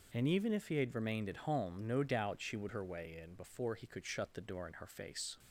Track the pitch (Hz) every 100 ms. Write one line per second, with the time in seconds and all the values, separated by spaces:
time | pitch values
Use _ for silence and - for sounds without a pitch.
0 | - 120 131 190 226 208 - 151 127 117
1 | 113 110 101 90 - 147 92 87 110 127
2 | 139 120 104 90 - 110 101 104 95 85
3 | 82 82 82 92 90 - 123 113 - 101
4 | - - 101 - 101 92 85 - 90 -
5 | 98 - - - -